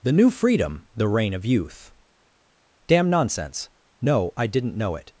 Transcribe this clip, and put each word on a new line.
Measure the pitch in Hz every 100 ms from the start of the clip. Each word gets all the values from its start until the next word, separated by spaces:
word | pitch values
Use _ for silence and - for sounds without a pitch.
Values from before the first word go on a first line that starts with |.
The | 123 160
New | 247
Freedom! | - 247 208 76 76 -
The | 113 107
Reign | 110 107
of | 95
Youth!" | 104 120 76 - - - _ _ _ _ _ _ _ _ -
"Damn | 170 175
nonsense. | 175 127 - 73 - - _ _ _
No, | 131 135 90
I | - 113
didn't | 127 123
know | 104 104
it. | 80 - _